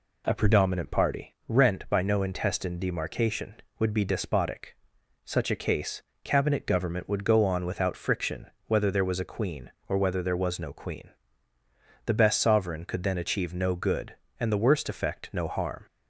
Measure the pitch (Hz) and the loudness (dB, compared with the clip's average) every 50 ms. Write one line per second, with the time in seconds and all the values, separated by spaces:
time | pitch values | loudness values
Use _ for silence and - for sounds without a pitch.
0 | _ _ _ _ _ - 110 - 110 101 110 101 95 92 92 90 80 - - 98 | _ _ _ _ _ -2 0 4 4 6 6 6 6 4 2 -2 -2 -2 2 2
1 | 92 78 69 - - - _ _ _ - 110 123 139 113 95 - - - 104 95 | 2 2 0 -4 -10 -14 _ _ _ 0 2 4 4 4 2 -2 -4 0 0 0
2 | 90 101 104 101 98 95 92 - - 101 92 - - 90 87 87 92 92 87 85 | 2 2 2 2 0 -2 -2 -2 -2 -2 -2 -2 -4 -6 -4 -2 -4 -2 -2 -2
3 | 80 80 - - 117 113 - - - - - - - _ _ _ 113 110 104 110 | -6 -6 -2 0 0 0 0 -4 -8 -10 -12 -20 -20 _ _ _ -2 0 2 0
4 | 101 92 95 95 - - - 98 87 - - - - - _ _ _ _ _ _ | 0 0 -2 -4 -2 0 0 0 0 0 -4 -10 -12 -20 _ _ _ _ _ _
5 | _ _ _ _ _ - - 131 - - 110 - - - 92 76 - - - - | _ _ _ _ _ -2 -2 -2 0 0 -4 -4 0 -2 -2 -2 -2 -8 -10 -12
6 | _ _ _ _ _ - - 139 139 147 143 - - - 98 90 90 87 85 90 | _ _ _ _ _ 0 0 2 2 2 0 -2 0 0 0 0 0 -2 -4 -4
7 | - - 101 98 98 110 110 113 107 95 92 90 90 87 87 - 92 92 - - | -4 -4 -4 -2 2 2 4 4 4 2 0 0 -2 -4 -2 0 -2 -2 -2 -4
8 | - - 117 - - - - 60 55 - _ _ _ _ 110 107 104 101 92 98 | -2 -2 -2 0 -2 -8 -6 -8 -12 -18 _ _ _ _ 2 2 2 2 2 2
9 | 95 92 90 92 90 - - - 110 92 80 69 62 - _ _ _ - 98 98 | 0 0 0 -4 -4 -6 -4 -4 -4 -4 -4 -8 -12 -16 _ _ _ -2 0 2
10 | 98 95 90 92 85 90 90 87 92 90 87 - 82 71 69 - - 92 80 - | 2 2 0 0 -2 0 0 0 0 -2 -2 -4 -8 -8 -8 -8 -8 -8 -8 -8
11 | - - _ _ _ _ _ _ _ _ _ _ _ _ _ _ _ _ _ _ | -12 -20 _ _ _ _ _ _ _ _ _ _ _ _ _ _ _ _ _ _
12 | _ - 107 110 110 107 - - - 117 107 107 92 90 82 78 82 - - 92 | _ -2 4 4 4 4 4 2 2 4 4 4 2 0 -6 -6 -6 -6 -6 -2
13 | 90 98 92 90 85 - - 101 90 82 87 90 92 92 92 87 - 98 87 67 | -2 -2 -2 -2 -2 -2 -2 -2 -2 -2 -2 -2 0 0 0 0 0 0 0 0
14 | 57 - - _ _ _ _ _ 120 113 107 101 107 127 151 - - - - - | -4 -8 -14 _ _ _ _ _ -2 0 0 2 4 2 2 2 0 -8 -6 -4
15 | - 78 - _ - - - 92 85 82 - - 90 76 - - - _ _ _ | -4 -4 -4 _ -14 -8 -4 -4 -4 -2 -2 -4 -4 -4 -6 -10 -16 _ _ _
16 | _ | _